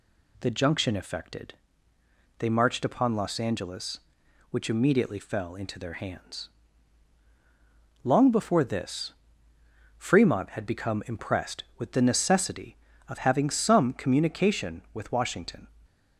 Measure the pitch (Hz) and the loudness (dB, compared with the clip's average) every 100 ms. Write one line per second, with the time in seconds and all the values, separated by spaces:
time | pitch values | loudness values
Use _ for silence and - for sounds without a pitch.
0 | _ _ _ - 123 113 135 156 - 101 | _ _ _ -6 -4 0 0 2 0 -2
1 | - 87 - - - - _ _ _ _ | -6 -10 -10 -16 -16 -20 _ _ _ _
2 | _ _ _ _ 117 113 123 - 127 - | _ _ _ _ -2 2 2 0 -6 -2
3 | 123 107 98 - 113 110 92 92 - - | -2 0 -4 -4 -4 -4 -6 -10 -12 -12
4 | _ _ _ _ _ 120 - 113 139 131 | _ _ _ _ _ -6 -2 2 4 2
5 | - 101 - 107 87 92 98 92 90 85 | 0 -6 -6 -6 -6 -10 -10 -10 -10 -8
6 | 98 90 _ - - _ _ _ _ _ | -10 -10 _ -16 -16 _ _ _ _ _
7 | _ _ _ _ _ _ _ _ _ _ | _ _ _ _ _ _ _ _ _ _
8 | 123 160 269 220 - 175 123 98 - - | 2 6 6 4 2 2 2 -2 -4 -10
9 | - _ _ _ _ _ _ _ _ _ | -12 _ _ _ _ _ _ _ _ _
10 | - 196 220 101 90 - 104 113 120 107 | 4 6 8 4 -2 -8 -6 -4 -2 -4
11 | - 113 - 107 - - - - 120 131 | -4 -10 -2 -2 -2 -14 -16 -12 -4 2
12 | 123 120 - 185 - 95 - - _ _ | 2 2 2 2 2 -8 -12 -20 _ _
13 | - 123 131 139 143 - - 226 127 - | -16 -2 0 2 0 -2 4 4 4 0
14 | 135 131 165 - 196 - 90 82 - 110 | 2 2 2 2 0 0 -6 -10 -14 -12
15 | - 120 123 95 85 - 101 - _ _ | -4 -2 -2 -6 -12 -14 -20 -20 _ _
16 | _ | _